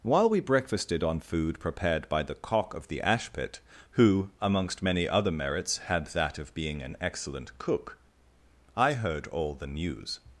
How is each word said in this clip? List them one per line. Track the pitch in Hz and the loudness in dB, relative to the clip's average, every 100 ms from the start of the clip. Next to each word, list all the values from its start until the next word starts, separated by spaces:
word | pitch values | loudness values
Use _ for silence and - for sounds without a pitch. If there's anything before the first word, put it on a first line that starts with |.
While | 110 160 226 | 4 4 6
we | 208 | 4
breakfasted | - 135 131 101 - 85 | 4 2 2 -4 0 2
on | 82 80 | 2 0
food | - 82 80 80 | 0 0 0 0
prepared | 87 - 87 80 - | -4 0 0 0 0
by | 76 | -2
the | 73 | -2
"Cock | 73 - 113 - | -8 0 0 0
of | - - | -10 -8
the | 73 | -4
Ashpit," | 92 113 - - 62 - _ - - | 0 0 -2 -8 -8 -10 _ -20 -6
who | - 113 98 98 _ | 6 8 6 0 _
amongst | 101 98 90 - | 0 2 0 -2
many | 95 90 87 | 0 2 2
other | 101 101 | 2 2
merits | 80 69 78 90 - | -2 -2 -4 -4 -8
had | - 87 76 | -2 -2 -2
that | 85 78 - | -2 -2 -4
of | 73 | -10
being | 82 78 76 | -6 -6 -6
an | 65 67 | -10 -6
excellent | 90 - - 67 62 - | -6 -6 -8 -8 -12 -10
cook, | - 143 - - _ _ _ _ _ _ _ | -4 -4 -4 -20 _ _ _ _ _ _ _
I | - 135 | 0 0
heard | 135 107 76 - | 0 -4 -4 -4
all | 82 76 | -4 -4
the | 71 69 | -4 -8
news. | 73 87 58 - - - - | -4 -4 -6 -10 -14 -16 -20